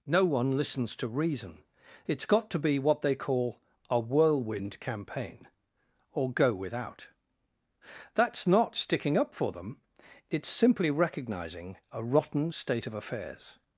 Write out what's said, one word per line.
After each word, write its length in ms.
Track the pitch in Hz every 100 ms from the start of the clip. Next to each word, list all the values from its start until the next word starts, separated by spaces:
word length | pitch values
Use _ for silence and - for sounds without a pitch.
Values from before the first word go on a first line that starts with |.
| -
No 180 | 175
one 320 | 185 135 131 135
listens 380 | 147 139 117
to 120 | - 117
reason. 540 | 123 165 135 101 80 _ _ - - -
It's 180 | 151
got 240 | - 214 226
to 80 | 165
be 200 | 151 139
what 220 | 139 147
they 120 | 143
call 460 | 135 - 127 123 - _ _ _
a 120 | 120
whirlwind 800 | 113 139 160 147 110 104 98 -
campaign 680 | - 107 98 143 107 - - _ _ _ _ _ _
or 200 | - 131
go 240 | 127 135
without. 540 | 95 92 120 113 - - _ _ _ _ _ _ _ - - -
That's 320 | - 233 - 180
not 280 | 196 233
sticking 420 | - - 165 147 165
up 180 | -
for 160 | - 120
them. 280 | 85 92 - _ _ - - _
It's 180 | 160 -
simply 400 | - 240 - 165
recognising 880 | 143 165 - 120 95 85 85 90 95 _
a 120 | 120
rotten 480 | 117 143 - 143 160
state 380 | - - 120 120
of 60 |
affairs." 680 | 110 - 117 80 - - - _